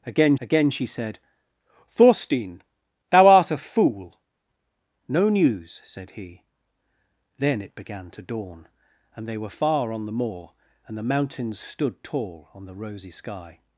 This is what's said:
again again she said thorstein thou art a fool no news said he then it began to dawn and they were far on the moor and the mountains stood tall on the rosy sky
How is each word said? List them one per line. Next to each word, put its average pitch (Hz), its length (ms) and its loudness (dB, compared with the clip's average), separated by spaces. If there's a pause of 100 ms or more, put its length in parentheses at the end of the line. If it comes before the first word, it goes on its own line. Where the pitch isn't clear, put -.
again 143 340 4
again 147 300 2
she 131 180 -2
said 110 340 -8 (680)
thorstein 123 720 2 (480)
thou 190 180 8
art 190 220 8
a 147 80 -2
fool 104 640 -2 (880)
no 180 220 0
news 127 540 0
said - 280 -16
he 90 300 -16 (960)
then 131 240 -2
it - 140 -14
began 98 360 -12
to 107 100 -18
dawn 92 460 -10 (480)
and 110 120 -10
they 113 100 -6
were 107 120 -8
far 147 420 -2
on 110 140 -6
the 104 60 -8
moor 107 420 -6 (320)
and 107 120 -10
the 107 60 -8
mountains 131 560 -4
stood - 420 -6
tall 92 520 -10
on 98 120 -16
the 92 80 -16
rosy 101 360 -12
sky 87 500 -14 (180)